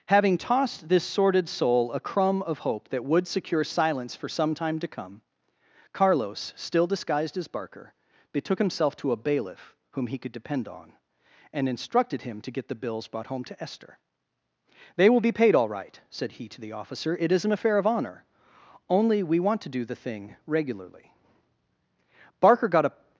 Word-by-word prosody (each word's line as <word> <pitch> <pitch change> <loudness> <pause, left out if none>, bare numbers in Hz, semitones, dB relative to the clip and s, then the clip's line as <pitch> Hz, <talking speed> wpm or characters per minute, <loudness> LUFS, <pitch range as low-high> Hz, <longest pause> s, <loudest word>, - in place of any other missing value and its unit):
Having 200 -3 +5
tossed 245 -9 0
this 180 -1 +4
sordid 185 -2 +3
soul 120 -3 +1
a 140 - -3
crumb 195 +3 +1
of 160 -6 -4
hope 105 - -4
that 130 -3 -4
would 170 +5 +3
secure 170 -4 -1
silence 150 -5 -1
for - - -9
some 155 -1 0
time 160 0 -3
to 170 - -4
come, 100 - -13 0.7
Carlos, 190 - +1
still 170 0 +1
disguised 160 -5 -2
as 175 -4 -4
Barker, - - -11 0.4
betook 190 +7 -2
himself 165 -8 +1
to 135 - -2
a 120 - 0
bailiff 145 +6 -4 0.2
whom 130 -3 -4
he 135 - -6
could 125 -1 -10
depend 120 +1 -5
on, - - -16 0.6
and 135 -3 -1
instructed 150 - -1
him 115 -4 -9
to 130 - -10
get 130 +1 -7
the 135 - -6
bills 110 -1 -6
brought 110 +1 -9
home 130 -1 -6
to - - -15
Esther. - - -14 1.0
"They 190 +4 +9
will 245 +1 +6
be 230 +1 +3
paid 230 0 +6
all 115 - +4
right," 100 -2 -10
said - - -7
he 115 - -13
to 115 - -17
the 110 0 -11
officer. 135 +9 -5
"It 170 -1 -1
is 185 +2 +3
an 215 - +2
affair 210 +1 +2
of 200 +1 +3
honor; 230 +1 -2 0.6
only 205 +2 +4
we 165 -1 +2
want 205 +4 +1
to - - -10
do 125 -3 -4
the - - -7
thing 105 -4 -10
regularly." 130 - -5 1.3
Barker - - +7
got - - +4
a - - +1
155 Hz, 185 wpm, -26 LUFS, 125-190 Hz, 1.3 s, They